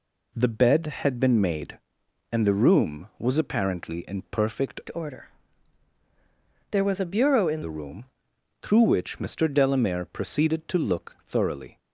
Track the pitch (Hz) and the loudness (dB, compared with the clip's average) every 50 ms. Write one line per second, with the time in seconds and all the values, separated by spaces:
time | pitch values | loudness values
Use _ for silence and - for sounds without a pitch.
0 | _ _ _ _ _ _ _ 117 120 117 110 - 123 120 139 165 165 151 - - | _ _ _ _ _ _ _ -2 -2 -2 2 2 4 4 4 2 0 -4 -10 -4
1 | - 143 127 120 131 127 123 110 98 90 80 78 73 - - - _ _ _ _ | -4 -4 0 2 2 2 4 4 2 2 0 -4 -6 -10 -14 -20 _ _ _ _
2 | _ _ _ _ _ _ - 113 110 101 101 101 113 156 196 156 110 78 73 76 | _ _ _ _ _ _ -2 2 2 2 2 4 4 4 4 4 2 0 -4 -10
3 | 90 - _ _ 110 123 131 151 147 _ - 120 98 98 92 87 - - 82 85 | -14 -16 _ _ -2 0 0 0 -2 _ -2 -2 0 0 -2 -4 -6 -8 -8 -8
4 | - - 98 98 - _ - - 107 110 - - 139 - - - - - - 170 | -6 -6 -8 -8 -8 _ -2 -2 -2 -2 -2 -4 -6 -4 -6 -14 -14 -10 -10 -8
5 | 165 147 135 - - - _ _ _ _ _ _ _ _ _ _ _ _ _ _ | -8 -8 -10 -14 -18 -20 _ _ _ _ _ _ _ _ _ _ _ _ _ _
6 | _ _ _ _ _ _ _ _ _ _ _ _ _ _ - 196 196 202 190 190 | _ _ _ _ _ _ _ _ _ _ _ _ _ _ 0 0 2 2 0 -2
7 | 190 170 175 214 254 294 285 240 190 160 156 156 - 82 78 - 73 71 76 104 | -4 -2 0 2 2 4 4 4 2 2 0 -2 -4 -6 -6 -6 -8 -8 -10 -12
8 | 123 _ _ _ _ _ _ _ _ _ _ _ - - 208 226 240 175 113 92 | -14 _ _ _ _ _ _ _ _ _ _ _ -2 2 4 4 6 6 4 2
9 | - - - - 85 - - - 160 156 139 143 135 135 139 131 117 98 90 90 | 0 -4 -6 -6 -4 -4 0 0 0 2 2 2 2 4 2 2 2 2 0 -2
10 | 90 - - - 98 - - - 156 156 156 160 _ - - 175 147 104 90 85 | -4 -6 -6 -6 -4 -2 0 0 0 0 0 -4 _ -4 -2 -2 0 0 0 -2
11 | _ - - _ _ - - 120 104 85 76 69 65 58 - _ _ _ | _ -14 -20 _ _ -4 -2 0 0 0 -2 -6 -10 -16 -18 _ _ _